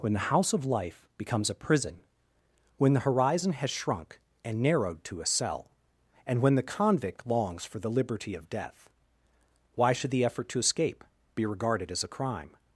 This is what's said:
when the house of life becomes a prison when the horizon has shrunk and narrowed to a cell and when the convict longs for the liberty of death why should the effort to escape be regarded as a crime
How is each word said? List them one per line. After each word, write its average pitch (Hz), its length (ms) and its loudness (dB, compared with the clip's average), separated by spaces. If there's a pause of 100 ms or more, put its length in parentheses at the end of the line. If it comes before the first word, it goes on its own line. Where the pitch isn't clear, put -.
when 107 120 0
the 101 200 -2
house 180 180 2
of 156 140 -2
life 104 420 -4 (120)
becomes 107 320 -2
a - 20 -6
prison 127 460 0 (760)
when 139 160 6
the 135 80 4
horizon 143 520 2
has 135 160 -4
shrunk - 500 -6 (240)
and 110 160 -4
narrowed 117 440 0
to 87 180 -10
a 78 60 -6
cell 80 420 -4 (560)
and 123 160 0
when 135 140 6
the 127 80 2
convict 175 640 0
longs 104 380 -2
for - 120 -12
the 110 140 -4
liberty 117 420 -2
of 82 160 -12
death - 400 -10 (840)
why 120 180 6
should 127 160 -2
the 123 160 2
effort 120 240 -2
to - 80 -4
escape - 460 0 (320)
be 110 100 0
regarded 104 460 0
as 87 120 -4
a - 40 -6
crime 104 500 -6 (180)